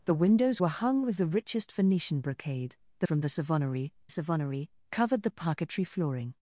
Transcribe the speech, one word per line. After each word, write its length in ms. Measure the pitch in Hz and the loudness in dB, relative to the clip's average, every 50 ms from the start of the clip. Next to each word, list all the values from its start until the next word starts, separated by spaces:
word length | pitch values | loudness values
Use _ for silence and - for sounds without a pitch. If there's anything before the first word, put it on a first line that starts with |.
| _ | _
The 100 | - 165 | 0 2
windows 480 | 151 175 190 220 220 254 262 254 - | 4 6 6 6 6 4 2 2 2
were 80 | 180 165 | 2 0
hung 360 | 156 - 226 254 269 269 269 | 0 0 0 0 2 2 0
with 120 | 247 202 | 0 0
the 100 | 175 185 | 0 0
richest 460 | 160 160 214 - - - 226 - - | 0 0 -2 -2 -2 -4 -4 -4 -2
Venetian 480 | - - 190 190 190 175 - - 156 139 | 0 2 4 4 4 2 0 0 -2 -2
brocade; 560 | 127 143 131 - - 147 135 127 127 123 - _ - - _ _ | -2 -4 -6 -4 -6 -6 -4 -4 -6 -8 -10 _ -20 -20 _ _
the 80 | |
from 180 | - - 160 151 | -2 0 0 0
the 80 | 147 147 | 0 0
Savonnerie 640 | - - 143 147 160 151 143 135 131 131 131 147 _ - - - | -2 -2 -2 0 0 0 0 0 -2 -4 -4 -6 _ -14 -14 -8
Savonnerie 600 | - 175 156 160 170 156 147 139 135 139 147 - _ - _ _ | -6 -6 -2 -2 -2 -2 -2 -2 -4 -6 -8 -10 _ -20 _ _
covered 300 | - 220 233 226 262 226 | -2 0 2 2 2 0
the 80 | - 220 | 0 -4
parquetry 540 | _ - 170 170 156 - 165 - - - 185 | _ -2 -2 -2 0 0 -2 -4 -2 -4 -4
flooring. 500 | - - 190 170 143 131 123 120 120 - _ _ _ | -2 -2 -2 -2 -2 -2 -4 -6 -8 -10 _ _ _